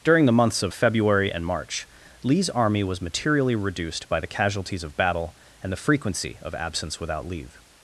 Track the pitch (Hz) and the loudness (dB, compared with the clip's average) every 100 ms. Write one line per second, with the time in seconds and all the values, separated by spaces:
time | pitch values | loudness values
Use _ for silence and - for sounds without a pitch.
0 | - 165 139 117 117 - 95 - 117 110 | 4 6 6 6 4 2 -4 2 2 4
1 | 104 101 98 85 85 85 - - - - | 4 4 2 -2 -4 -4 -6 -10 -10 -20
2 | - - 123 165 180 123 110 104 95 92 | -20 -6 0 2 2 2 2 2 0 -2
3 | 87 - 151 151 127 113 98 90 82 - | -6 -4 0 2 2 0 -2 -2 -6 -6
4 | - 82 - - 101 98 90 92 82 - | -4 -4 -2 0 0 0 -6 -8 -6 0
5 | 92 85 82 - - - 95 92 - 147 | 0 0 -6 -12 -20 -12 -8 -2 0 0
6 | 110 90 - 57 - - 82 - 78 - | 0 -6 -8 -10 -12 -8 -6 -6 -8 -10
7 | 80 76 73 87 62 - - _ | -6 -6 -6 -10 -12 -20 -20 _